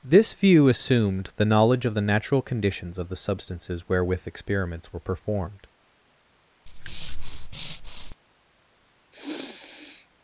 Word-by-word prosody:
This 185 - +6
view 175 -8 +7
assumed 105 -6 +2
the 105 - +2
knowledge 110 +4 +4
of 120 - 0
the 105 - -1
natural 105 +6 +1
conditions 100 -7 -4
of 90 -1 -7
the 95 - -7
substances 90 -2 -6
wherewith 90 0 -1
experiments 90 -4 -6
were 85 - -10
performed. 100 +1 -6
100 Hz, 95 wpm, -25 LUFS, 90-120 Hz, -, view